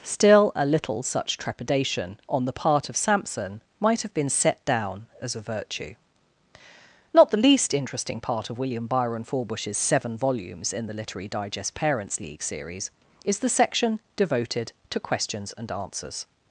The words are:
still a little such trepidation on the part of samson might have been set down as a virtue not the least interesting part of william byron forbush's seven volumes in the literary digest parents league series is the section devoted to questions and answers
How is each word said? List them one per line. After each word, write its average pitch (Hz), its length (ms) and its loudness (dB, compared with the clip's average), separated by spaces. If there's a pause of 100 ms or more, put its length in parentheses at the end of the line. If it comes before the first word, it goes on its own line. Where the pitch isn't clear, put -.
still 208 520 8
a 143 100 2
little 139 380 0
such - 340 -2
trepidation 123 800 -2 (100)
on 127 180 0
the 127 80 -4
part 147 360 2
of 120 80 -6
samson 113 640 -2 (180)
might 226 220 2
have 214 120 -8
been 143 160 0
set - 360 0
down 107 400 -2 (160)
as 120 140 -6
a 113 60 -8
virtue - 520 -8 (1200)
not 311 160 10
the 214 80 2
least 262 360 6
interesting 131 460 -4
part 117 300 -4
of 117 80 -6
william 120 300 -4
byron 120 380 0
forbush's 107 520 -4
seven 120 400 0
volumes 101 560 -4
in 110 140 -4
the 107 60 -8
literary 107 340 -8
digest 104 480 -6
parents 131 440 -2
league 76 220 -12
series 85 480 -8 (360)
is 202 140 0
the 254 100 0
section 226 500 2 (160)
devoted 120 560 -2 (180)
to - 100 -4
questions - 580 -4
and 113 140 -8
answers - 540 -8 (240)